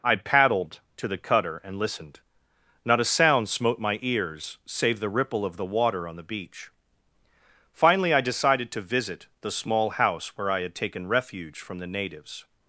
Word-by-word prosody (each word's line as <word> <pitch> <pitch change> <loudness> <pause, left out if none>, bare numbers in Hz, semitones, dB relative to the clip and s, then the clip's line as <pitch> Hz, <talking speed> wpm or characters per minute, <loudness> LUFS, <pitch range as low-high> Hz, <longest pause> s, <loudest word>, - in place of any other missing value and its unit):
I 120 -2 +5
paddled 120 -2 +3 0.2
to - - -6
the - - -5
cutter - - +1
and 95 0 -12
listened, 80 -9 -6 0.6
not 120 +1 +4
a - - +3
sound 130 -5 +5
smote 120 -1 0
my 105 -1 -1
ears 100 -11 -3
save 115 -2 0
the 105 -1 -3
ripple 125 -2 -1
of 85 -3 -5
the - - -6
water 105 -4 0
on 85 - -13
the 85 - -14
beach. 100 0 -10 1.0
Finally 170 +1 +5
I 140 - +7
decided 125 -1 +1
to 110 - -6
visit 120 +3 -4
the - - -6
small 110 -1 0
house - - 0
where 100 -1 -3
I 95 -1 0
had 90 -1 -7
taken 90 -2 -6
refuge 95 -12 -3
from 95 - -11
the 90 - -9
natives. 90 -5 -8
105 Hz, 180 wpm, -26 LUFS, 90-125 Hz, 1.0 s, I